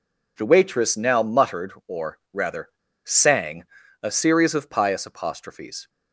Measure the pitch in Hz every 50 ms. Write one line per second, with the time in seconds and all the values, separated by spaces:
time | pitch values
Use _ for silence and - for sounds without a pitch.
0 | _ _ _ _ _ _ _ - 110 110 160 190 185 185 - 127 113 - - 107
1 | 113 127 127 113 113 110 113 135 127 - - 87 90 98 - - _ - 92 82
2 | 80 78 - _ _ _ - 98 95 85 82 82 - _ _ _ _ _ _ _
3 | _ - - - - 156 139 113 85 76 80 85 - _ - - _ _ _ _
4 | - 107 - - - 160 160 165 165 156 156 151 131 _ - 117 104 101 95 92
5 | - 90 _ - - 82 73 - - - - - 73 64 - - - _ _ _
6 | _ _